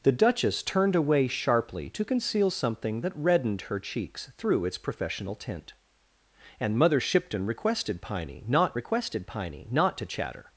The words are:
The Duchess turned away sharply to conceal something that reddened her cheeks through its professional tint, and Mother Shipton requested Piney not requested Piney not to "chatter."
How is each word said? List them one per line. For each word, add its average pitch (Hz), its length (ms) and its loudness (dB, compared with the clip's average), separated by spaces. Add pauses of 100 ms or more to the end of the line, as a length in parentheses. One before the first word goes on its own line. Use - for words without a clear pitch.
The 135 80 6
Duchess 131 520 2
turned 190 320 2
away 147 320 4
sharply 113 640 0
to - 120 -4
conceal 214 460 0
something 113 520 -2
that 175 140 -4
reddened 147 480 2
her 101 160 -4
cheeks - 560 -6
through 147 300 2
its 92 140 -4
professional 98 560 -4
tint, - 380 -8 (840)
and 110 180 0
Mother 151 220 4
Shipton - 460 0
requested 117 560 -2
Piney 82 460 -6
not 156 280 2
requested 120 540 -4
Piney 87 440 -8
not 160 280 2
to - 80 -6
"chatter." - 500 -6